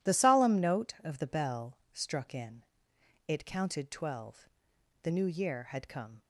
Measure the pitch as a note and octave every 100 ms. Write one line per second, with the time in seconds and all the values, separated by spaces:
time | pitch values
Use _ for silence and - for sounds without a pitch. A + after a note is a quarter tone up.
0 | - F3+ C4 C4+ B3 G3+ F3 F#3+ A#3 -
1 | E3 C#3 C#3 D#3 C#3+ A#2+ A#2+ - _ -
2 | - D3 B2+ C3 A2+ A#2 _ _ _ _
3 | _ _ - D3+ - F#3 F#3+ - C#3+ -
4 | D#3 B2 G#2+ - _ _ _ _ _ _
5 | E3 F3 F#3+ E3 F#3+ B2+ A#2+ C3+ - C#3+
6 | A2 A2